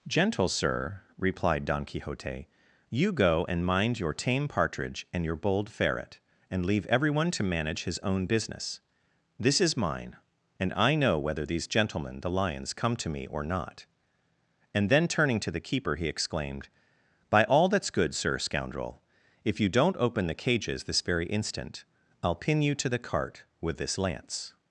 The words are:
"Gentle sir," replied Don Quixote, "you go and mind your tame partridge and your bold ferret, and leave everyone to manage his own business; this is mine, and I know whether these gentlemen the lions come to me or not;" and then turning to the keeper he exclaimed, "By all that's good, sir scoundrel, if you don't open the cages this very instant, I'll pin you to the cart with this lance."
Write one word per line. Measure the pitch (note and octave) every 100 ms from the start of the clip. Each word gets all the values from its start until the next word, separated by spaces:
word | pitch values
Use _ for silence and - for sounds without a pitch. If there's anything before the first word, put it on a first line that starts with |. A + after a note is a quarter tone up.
| -
"Gentle | D3+ G3+ A3 F2+
sir," | - D#2 B1 C#2 G2 _ -
replied | F#2 - F2+ D2+
Don | D2 D2
Quixote, | C#2+ D#2 D2+ C#2+ D#2 C2 - _ _ _ _
"you | A2+ G3+
go | E3 F#2 E2 -
and | E2+
mind | F2+ F#2 A2 A2
your | E2
tame | - - C3 D3
partridge | - D#2+ - C2 C2 -
and | F2
your | D#2+
bold | D#2+ G2+ G2 G#2+
ferret, | - E2+ A#1+ - - _ _ _
and | F#2+
leave | F2+ G#2 -
everyone | A#2+ D3+ D3 E3+
to | -
manage | G2 E2+ D#2 F2+
his | - E2+
own | G2 F#2+
business; | F2+ A2+ G#2+ - - - _ _ _ _ _ -
this | A2 C#3+
is | E3+ -
mine, | F2 C2 B1 - _ _ _ _
and | F#2
I | - A#2
know | D#3 C3 D#2+
whether | D2 D#2+
these | D2+ E2+ -
gentlemen | A2+ G#2+ F2+ C2+ C2+
the | F2
lions | F#2 G2 C2+ C2
come | - A#2+ A#2
to | -
me | D2 B1+
or | D2+
not;" | D2 F#2 C2 - - _ _ _ _ _ _ _ _
and | G#2 G2+
then | C#3+ E3+
turning | - D3 A2
to | -
the | E2+
keeper | - C3 -
he | D2+ D#2+
exclaimed, | - - D#2+ C#2 C#2 - _ _ _ _ _ _
"By | G#2+
all | A2 C#3 F#3
that's | G3+ -
good, | - D#2+
sir | - E2 C2
scoundrel, | - D2 C2 C2 A#1+ C#2 _ _ _ _
if | A2+ -
you | G2+
don't | A#2 E3 F#3+
open | A#2+ A#2
the | F2
cages | D2+ - A#2+ - C2+
this | - D#2+
very | - F2 E2+
instant, | G#2 A2 - B1+ - - _ _ _
I'll | F2+
pin | E2+ - D3+
you | D3
to | C#3 C3+
the | A#2+
cart | - D#2 B1+ - - _
with | E2 -
this | C#2 -
lance." | F#2+ C#2 - - - _ _